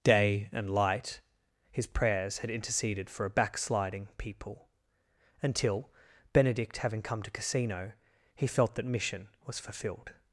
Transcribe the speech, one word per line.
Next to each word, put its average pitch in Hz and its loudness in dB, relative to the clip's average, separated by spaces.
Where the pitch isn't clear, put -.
Day 104 6
and 104 -4
light 98 0
his - -2
prayers 101 0
had 113 -6
interceded 110 -4
for - -4
a 98 -2
backsliding 101 0
people - -10
until, 123 0
Benedict 120 4
having 110 -2
come 110 -4
to 107 -10
Cassino, 107 -4
he - -2
felt 120 2
that - -4
mission 104 -4
was - -8
fulfilled. - -8